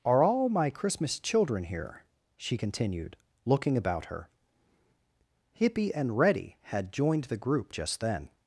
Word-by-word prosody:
Are 125 +2 +6
all 255 +3 +4
my 165 - +2
Christmas 170 -7 -2
children 190 - +1
here?" 85 -2 -9 0.3
she 125 - -3
continued, 100 -6 -4 0.3
looking 135 +2 +3
about 90 -8 -1
her. - - -11 1.2
Hippy 220 -2 +1
and 130 -7 -2
Reddy 195 +6 +3
had 100 -2 -5
joined 155 0 +2
the 115 - -4
group 130 +7 -2
just - - -3
then. 110 -2 -3
130 Hz, 140 wpm, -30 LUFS, 105-165 Hz, 1.2 s, Are